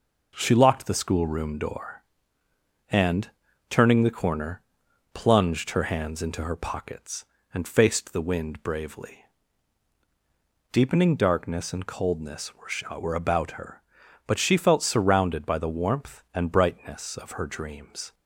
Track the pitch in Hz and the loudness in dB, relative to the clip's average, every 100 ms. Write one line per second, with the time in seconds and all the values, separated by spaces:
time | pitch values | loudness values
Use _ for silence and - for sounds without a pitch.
0 | _ _ _ - - 120 131 - - - | _ _ _ -8 2 6 6 4 -4 -4
1 | - 92 82 80 78 76 78 - - - | 0 0 0 -2 -4 -4 -6 -8 -12 -18
2 | _ _ _ _ _ _ _ _ _ 107 | _ _ _ _ _ _ _ _ _ 2
3 | 90 87 - _ _ _ _ - 117 117 | 2 0 -4 _ _ _ _ 4 6 6
4 | 117 - 90 78 78 87 _ _ _ _ | 2 0 -4 -2 -6 -10 _ _ _ _
5 | _ - 117 113 90 80 - 92 80 82 | _ -2 4 6 4 -2 -4 -4 -2 -4
6 | 78 78 82 78 82 82 - 80 - - | -6 -6 -6 -6 -6 -6 -6 -8 -10 -18
7 | - - - _ _ 95 85 - 113 - | -14 -14 -14 _ _ -8 0 4 4 2
8 | - 92 80 87 78 76 - 78 76 - | -6 -6 -2 -4 -4 -8 -6 -6 -8 -12
9 | - - _ _ _ _ _ _ _ _ | -18 -18 _ _ _ _ _ _ _ _
10 | _ _ _ _ _ _ _ 123 127 170 | _ _ _ _ _ _ _ 0 2 4
11 | 180 147 98 85 - 85 - 90 - - | 2 4 2 2 -2 -8 -6 -8 -8 -4
12 | 92 82 76 76 - _ - - - 73 | -2 -2 -6 -12 -14 _ -10 -10 -8 -8
13 | 85 82 85 85 82 - 80 - _ _ | -4 -2 0 -2 -2 -10 -14 -16 _ _
14 | - _ - 107 - 180 180 156 - 120 | -20 _ -4 -2 2 2 4 2 2 2
15 | 95 98 90 80 73 80 80 82 90 139 | 4 4 4 -2 -4 -4 -2 -2 -2 -2
16 | - - _ 90 85 95 90 - - 73 | -6 -20 _ -4 0 4 2 0 -16 -14
17 | - - - - 78 - 76 73 69 - | -12 -12 -12 -10 -8 -8 -12 -12 -16 -16
18 | - _ | -16 _